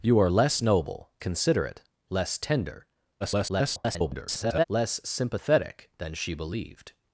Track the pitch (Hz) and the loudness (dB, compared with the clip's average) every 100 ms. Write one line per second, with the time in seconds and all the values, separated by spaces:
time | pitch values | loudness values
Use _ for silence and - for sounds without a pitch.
0 | 117 113 90 92 143 - 113 98 71 - | 6 6 6 6 4 2 4 4 2 -10
1 | - _ 92 85 - 127 65 - _ _ | -14 _ -6 0 2 2 0 -8 _ _
2 | _ 95 87 - - 147 90 - _ _ | _ -4 -2 -6 -2 -2 -2 -10 _ _
3 | _ _ 98 101 98 95 139 - - 85 | _ _ -2 -2 0 0 0 -2 -4 -2
4 | 80 69 - - 113 143 165 98 113 - | -4 -4 -8 -4 -2 0 0 0 -2 -4
5 | - - - 87 - 151 - - - _ | -8 -4 -4 -4 2 2 0 -12 -20 _
6 | 80 80 - 76 80 110 - - - _ | -10 -8 -6 -6 -6 -6 -8 -16 -20 _
7 | _ | _